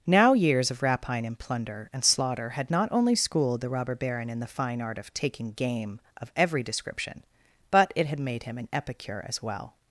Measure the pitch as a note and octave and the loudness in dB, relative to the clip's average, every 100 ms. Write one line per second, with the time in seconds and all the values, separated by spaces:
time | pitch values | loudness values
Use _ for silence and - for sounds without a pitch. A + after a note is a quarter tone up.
0 | - F#3+ A#3+ C4 E3 B2+ B2+ B2 C3+ B2+ | 6 8 8 8 6 4 2 0 0 0
1 | - A#2+ A2+ A2+ - B2 A2+ G#2 G#2+ C3+ | -2 -4 -4 -8 -6 -6 -4 -10 -10 0
2 | - - C3 A#2 A#2 C3+ C3+ E3+ G#3+ A#3+ | 2 2 0 -2 -6 -6 0 0 2 2
3 | A#3+ A#3 - E3 C3 A#2+ B2 B2+ B2+ B2 | 4 2 2 2 2 0 -2 -4 -4 -4
4 | C3 A#2+ A#2 A#2 A#2+ - B2+ A#2+ A#2 G#2+ | -4 -4 -4 -6 -6 -4 -4 -2 -6 -8
5 | - - C#3+ - A#2 G#2 B2+ A#2+ G#2+ G2+ | -10 -4 -4 -4 -10 -4 -2 -2 -6 -10
6 | _ - A#2 - F3 D3+ A2 - - - | _ -16 -8 0 0 0 -4 -6 -8 -8
7 | - - _ _ _ _ _ G3 F#3+ - | -10 -12 _ _ _ _ _ 4 6 2
8 | D3+ D3 C3+ A#2 - A#2+ A#2 C#3+ C#3 A#2+ | -2 -2 -4 -4 -8 -10 -4 -6 -6 -10
9 | - G2+ - - A2+ G2 B1+ _ _ | -8 -8 -8 -8 -6 -8 -10 _ _